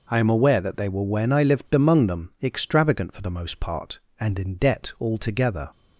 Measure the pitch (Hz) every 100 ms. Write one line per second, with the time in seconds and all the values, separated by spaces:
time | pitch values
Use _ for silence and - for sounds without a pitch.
0 | _ 117 113 113 139 113 90 - 104 95
1 | 101 104 113 143 143 139 - 143 147 165
2 | 107 85 85 _ 131 - - 156 156 -
3 | 87 - 95 87 85 - - 80 - -
4 | _ _ 107 95 95 92 135 113 - -
5 | 117 110 113 104 127 87 69 _ _